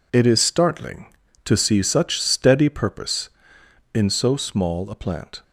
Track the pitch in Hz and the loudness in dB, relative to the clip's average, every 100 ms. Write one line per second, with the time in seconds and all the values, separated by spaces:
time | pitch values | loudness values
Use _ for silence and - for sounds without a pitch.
0 | _ 123 120 113 - - 170 - - - | _ 2 4 4 2 2 0 0 -14 -14
1 | - _ _ _ - 110 - 104 95 143 | -18 _ _ _ 0 0 2 0 2 -2
2 | 170 - - - 131 139 147 - 104 - | -2 -4 -4 2 4 4 2 0 -6 -6
3 | - - - _ _ - _ _ _ 113 | -8 -8 -8 _ _ -20 _ _ _ -2
4 | 101 - 123 135 - 107 87 85 101 107 | 0 0 0 0 -4 -4 -4 -4 -8 -8
5 | - 82 - - _ | -6 -6 -10 -20 _